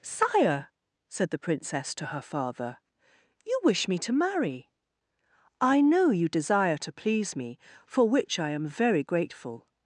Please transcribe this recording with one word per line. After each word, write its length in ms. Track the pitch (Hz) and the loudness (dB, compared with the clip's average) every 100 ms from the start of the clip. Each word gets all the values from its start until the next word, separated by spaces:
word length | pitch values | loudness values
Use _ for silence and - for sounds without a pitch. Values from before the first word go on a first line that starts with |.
"Sire," 680 | - - 466 427 220 143 143 _ _ _ _ | -14 -2 2 4 2 2 -6 _ _ _ _
said 200 | - 175 | -4 -4
the 80 | 139 | -4
princess 560 | - 147 - 143 143 | -2 -4 -2 -8 -8
to 120 | - 151 | -10 -8
her 140 | 147 | -8
father, 580 | - 151 127 - 120 117 _ _ _ _ _ _ | -6 -6 -4 -6 -10 -10 _ _ _ _ _ _
"you 140 | - 508 | -4 2
wish 240 | 370 185 - | 2 2 -2
me 100 | 175 | -4
to 120 | - | -2
marry, 600 | 262 359 392 190 127 - _ _ _ _ _ _ _ _ _ | 0 0 -2 -4 -6 -14 _ _ _ _ _ _ _ _ _
I 160 | 254 277 | 2 6
know 300 | 285 349 359 | 6 6 4
you 180 | 180 165 | 4 2
desire 500 | 165 147 202 185 151 | 0 2 2 2 0
to 120 | - | -4
please 440 | - 214 220 196 | -6 -2 0 -2
me, 240 | 143 120 120 - - | -6 -10 -12 -20 -20
for 240 | _ - 226 | _ 0 4
which 300 | 269 - - | 2 0 -4
I 100 | 151 | -2
am 160 | 147 | -2
very 380 | 151 147 233 175 | -6 0 2 2
grateful. 640 | 135 170 170 - 123 117 _ _ | 0 -2 -2 -8 -12 -12 _ _